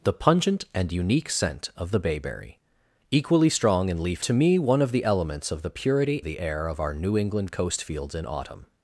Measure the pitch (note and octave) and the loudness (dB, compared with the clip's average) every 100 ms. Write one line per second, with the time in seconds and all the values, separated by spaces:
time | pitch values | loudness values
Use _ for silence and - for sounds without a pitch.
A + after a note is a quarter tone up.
0 | - - - F3 G3 G3 - F#2 F2+ F2 | -2 2 4 4 2 -2 -4 -4 -2 0
1 | F2+ C#3 - - F2+ C2+ - - F2 G#2 | 2 0 0 -2 -2 -4 -12 -8 -2 0
2 | F2 D2+ C#2 G#1 G#1 - _ _ _ _ | 0 -4 -6 -10 -14 -20 _ _ _ _
3 | _ C#3 - E3 D#3+ - A2+ F#2 F#2+ E2 | _ -2 2 4 4 4 4 4 2 0
4 | F2 E2+ - A#2+ E3 F#3 C3+ C3+ C3+ B2 | -2 -2 0 4 4 4 4 2 4 2
5 | A2 G2 E2 D2 - D#2 E2 - C3 C3+ | 2 0 0 -6 -6 -6 -6 -4 0 2
6 | C#3 D3 - D2+ D#2+ D2+ E2 D2+ D2+ D2 | 0 -2 -4 -4 -4 -2 -4 -2 -4 -2
7 | F#2 G#2+ G#2 G#2 G2 - F2+ - - D2+ | 0 0 0 -2 -4 -2 -2 -4 -6 -6
8 | C#2+ E2 C#2+ C#2+ C2+ - - _ | -6 -8 -6 -8 -8 -14 -20 _